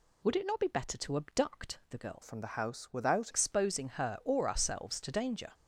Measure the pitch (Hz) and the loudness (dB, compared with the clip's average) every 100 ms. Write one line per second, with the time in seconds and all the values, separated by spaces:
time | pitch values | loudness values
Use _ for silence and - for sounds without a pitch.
0 | _ _ 208 349 381 440 381 - - - | _ _ 2 2 0 0 2 0 -4 -6
1 | - 143 151 - 285 - - - _ 117 | -2 -2 2 2 2 -2 -10 -10 _ -8
2 | 107 - - 113 104 - 113 123 - 127 | -8 -10 -10 -8 -4 -2 -2 -4 -8 0
3 | 127 185 233 - - 202 196 185 135 - | 4 4 2 0 2 4 2 0 -4 -2
4 | 127 101 - 269 131 - - - - - | -2 -2 0 2 2 2 0 0 -6 -6
5 | - 208 254 226 - - | -2 -2 0 -4 -8 -14